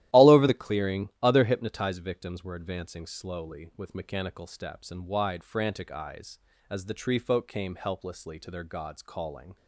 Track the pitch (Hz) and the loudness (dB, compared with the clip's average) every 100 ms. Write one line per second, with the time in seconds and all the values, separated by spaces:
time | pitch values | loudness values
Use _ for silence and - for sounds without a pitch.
0 | _ 127 143 147 139 117 - 104 98 95 | _ 10 12 10 8 0 0 0 0 -2
1 | 98 _ 123 131 110 123 113 - 98 90 | -6 _ 4 6 4 0 -2 -4 -6 -4
2 | 90 90 90 87 92 87 85 90 85 85 | -10 -10 -10 -10 -10 -12 -8 -10 -10 -14
3 | 82 - 95 87 80 76 82 - 98 90 | -14 -12 -10 -10 -10 -14 -16 -14 -12 -12
4 | - 98 92 - 85 - 85 - - 90 | -8 -6 -6 -10 -16 -12 -12 -12 -14 -14
5 | 90 101 101 87 - 110 107 - 92 73 | -4 -2 -2 -4 -8 -4 -4 -4 -10 -10
6 | 76 73 - - _ _ _ 101 95 107 | -12 -14 -18 -20 _ _ _ -10 -8 -8
7 | - 123 - 123 - 104 95 90 101 92 | -2 -2 0 -2 -2 -8 -8 -6 -8 -8
8 | 92 87 - 78 - 87 82 87 78 78 | -10 -12 -14 -14 -12 -12 -10 -10 -10 -14
9 | - 95 82 67 73 98 | -14 -8 -8 -10 -18 -20